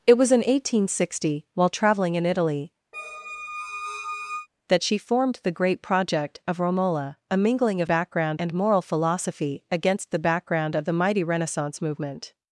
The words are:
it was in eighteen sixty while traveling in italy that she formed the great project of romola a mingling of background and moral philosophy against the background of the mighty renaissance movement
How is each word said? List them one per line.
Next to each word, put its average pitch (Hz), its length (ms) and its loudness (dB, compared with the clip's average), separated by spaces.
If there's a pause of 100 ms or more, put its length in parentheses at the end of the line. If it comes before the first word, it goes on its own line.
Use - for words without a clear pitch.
it 240 100 10
was 247 140 4
in 247 120 6
eighteen 233 440 2
sixty 156 640 -2
while 180 160 2
traveling 196 460 2
in 170 100 0
italy 165 480 0 (2000)
that 180 140 2
she 208 140 -2
formed 254 460 -2
the 185 80 -2
great 180 300 -2
project 180 680 -2
of 180 140 -4
romola 175 560 -2 (120)
a 190 80 0
mingling 214 440 2
of 160 80 0
background 165 560 0
and 170 160 -2
moral 190 300 2
philosophy 165 880 -2
against 185 400 -2
the 170 80 -2
background 160 560 0
of 151 100 0
the 170 80 0
mighty 185 300 2
renaissance 160 580 -2
movement 147 540 -6 (160)